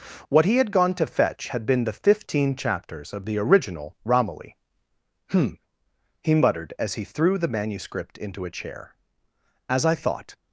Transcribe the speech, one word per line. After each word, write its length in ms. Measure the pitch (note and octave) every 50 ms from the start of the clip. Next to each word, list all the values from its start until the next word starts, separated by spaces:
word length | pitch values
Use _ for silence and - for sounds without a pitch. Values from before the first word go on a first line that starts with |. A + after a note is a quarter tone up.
| - - - - - _
What 160 | C#3 D#3 D#3
he 120 | F#3 A#3
had 140 | B3+ B3+ G#3+
gone 240 | F#3+ F#3+ F3+ F3+ F#3
to 100 | F#3 E3
fetch 440 | B2 - - A2+ F2 - - -
had 180 | - - A#2+ A2+
been 180 | A2+ C3 B2 A#2
the 80 | A2+
fifteen 640 | G#2 - - G3+ G#3 - - - - D3 C#3 C#3 C3
chapters 560 | - - B2 G2 E2+ _ - E2+ D2+ D2 -
of 140 | - G2+ F#2+
the 120 | G#2+ G#2+
original 600 | G#2 G#2 B2+ F#3 F#3+ - G#2+ F2 D#2 D2 D2+ _ _ _
Romilly. 500 | A2 B2 B2+ A#2+ F#2+ D#2 - - - _ _ _ _ _ _ _ _ _ _ _ _ _ _ _ _
"Hm!" 280 | - F#3+ D3 F#2+ D2 _ _ _ _ _ _ _ _ _ _ _ _ _ _
he 120 | D#3 D#3
muttered 380 | D#3 C#3+ A2+ F2+ E2 E2 - - -
as 140 | G#2+ G#2 -
he 100 | G#2+ G2+
threw 340 | - _ - D#3 F3+ G3
the 120 | F#3 E3 D3
manuscript 680 | A2+ G#2+ G#2 A2 G#2 F#2+ - - - F#2+ - _ _
into 280 | - - G2+ F2+ G2 F#2
a 40 | F2
chair.... 460 | - - - D#2 - A1 - - _ _ _ _ _ _ _ _ _ _ _ _ _ _ _
"As 180 | - B2+ C3 C3+
I 100 | E3 E3
thought.... 420 | - - - C2 - - - - _ _ _